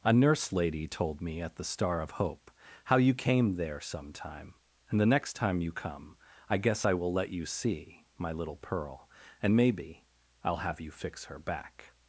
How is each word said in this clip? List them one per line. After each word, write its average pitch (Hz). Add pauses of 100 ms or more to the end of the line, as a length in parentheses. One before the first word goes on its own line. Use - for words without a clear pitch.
A 110
Nurse 139
Lady 80
told 78
me 85
at 80
the 87
"Star 87
of 78
Hope" - (360)
how 131
you 131
came 127
there 80
sometime, 76 (340)
and 107
the 104
next 131
time 92
you 85
come, 73 (320)
I 101
guess 104
I 98
will 87
let 92
you 87
see - (100)
my 82
little 80
pearl; 73 (320)
and 107
maybe 90 (360)
I'll 85
have 85
you 78
fix -
her 71
back. - (160)